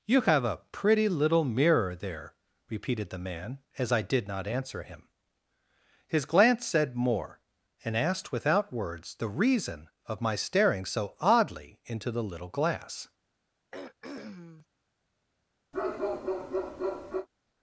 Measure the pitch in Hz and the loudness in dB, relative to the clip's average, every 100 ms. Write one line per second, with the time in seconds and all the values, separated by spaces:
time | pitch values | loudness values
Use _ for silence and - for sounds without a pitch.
0 | - 254 190 151 120 85 _ - 202 220 | 4 4 6 4 2 -2 _ -2 2 4
1 | 214 165 151 165 147 110 160 147 95 90 | 4 2 4 4 4 4 4 4 2 -4
2 | 98 80 76 _ _ _ _ 107 - 113 | -6 -8 -12 _ _ _ _ -6 -2 -4
3 | 101 92 92 85 98 135 _ - 123 117 | -4 -6 -6 -6 -8 -10 _ -4 0 0
4 | 104 131 107 98 92 123 131 - 80 76 | 2 0 0 -4 -2 -4 -4 -10 -10 -14
5 | _ _ _ _ _ _ _ _ _ _ | _ _ _ _ _ _ _ _ _ _
6 | _ 156 131 170 233 233 - 160 147 120 | _ -2 4 6 6 4 0 0 0 0
7 | 123 104 - - _ _ _ _ 117 113 | 0 0 -2 -12 _ _ _ _ -2 0
8 | 147 - - 120 147 180 196 120 90 85 | 0 -2 -4 -2 2 2 0 -4 -4 -6
9 | - - 110 110 247 247 - 78 78 _ | -12 -6 -4 0 2 2 0 -8 -14 _
10 | - 110 110 107 - 185 208 98 92 - | -10 -4 -2 -2 0 4 4 2 -2 -2
11 | 101 - 170 240 185 78 71 - - 113 | -4 0 4 4 4 -4 -14 -18 -8 -6
12 | 127 117 107 85 90 - 165 127 - - | -4 -4 -4 -6 -6 -2 -2 -2 -8 -14
13 | - _ _ _ _ _ _ - - _ | -14 _ _ _ _ _ _ -14 -14 _
14 | 254 277 214 185 170 160 151 _ _ _ | -14 -12 -12 -14 -16 -20 -20 _ _ _
15 | _ _ _ _ _ _ _ - - - | _ _ _ _ _ _ _ -6 -4 -2
16 | 202 190 185 185 - 190 185 - 190 190 | -4 -4 -4 -6 -4 -4 -4 -4 -4 -4
17 | - - - _ _ _ | -6 -8 -8 _ _ _